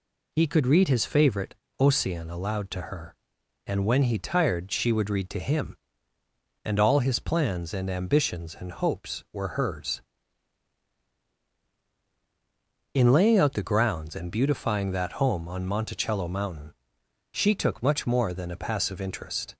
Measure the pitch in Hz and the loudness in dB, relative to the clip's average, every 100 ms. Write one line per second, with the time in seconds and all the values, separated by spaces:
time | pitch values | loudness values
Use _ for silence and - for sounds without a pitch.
0 | _ _ _ - 160 160 123 165 175 123 | _ _ _ 0 2 2 4 4 4 2
1 | - 143 151 98 - - _ _ 143 - | 2 4 4 2 -6 -10 _ _ 2 4
2 | - 85 82 85 98 107 95 92 - 87 | -2 -4 -4 -4 -2 -2 -4 -8 -8 -10
3 | - _ _ _ _ _ - 98 98 131 | -10 _ _ _ _ _ -4 0 2 2
4 | 131 107 - 180 147 87 95 - 120 110 | 2 0 0 0 2 0 -4 -2 0 0
5 | 101 101 92 92 87 151 80 - _ _ | 0 -2 -2 -6 -2 -2 -4 -12 _ _
6 | _ _ _ _ _ _ - 104 107 143 | _ _ _ _ _ _ -4 2 4 4
7 | 131 120 - 165 131 87 87 98 95 92 | 2 -2 -2 0 0 -2 -4 -4 -2 -2
8 | 92 151 - 87 82 - 92 - 175 101 | 2 2 0 -6 -8 -10 -10 -2 -2 -2
9 | - - _ 101 98 - 120 78 - - | -8 -14 _ -6 -4 -2 -4 -4 -8 -10
10 | _ _ _ _ _ _ _ _ _ _ | _ _ _ _ _ _ _ _ _ _
11 | _ _ _ _ _ _ _ _ _ _ | _ _ _ _ _ _ _ _ _ _
12 | _ _ _ _ _ _ _ _ _ 135 | _ _ _ _ _ _ _ _ _ 4
13 | 120 139 214 220 143 - 92 107 117 82 | 6 6 6 6 4 0 0 2 2 -2
14 | 78 92 87 101 139 147 - 104 98 92 | -6 -6 -4 0 0 0 0 0 0 -2
15 | 90 - 135 92 85 92 92 101 110 - | -4 0 0 0 -4 -4 -2 -2 -4 -4
16 | - 104 87 95 101 80 76 _ _ _ | -2 -2 -2 -2 -4 -6 -12 _ _ _
17 | _ _ _ - 214 208 123 - 123 151 | _ _ _ -2 0 2 0 0 0 0
18 | - 123 101 90 87 87 - 107 - 92 | 0 0 0 -2 -6 -6 -4 -2 -2 -4
19 | 95 - - - - | -6 -6 -8 -8 -8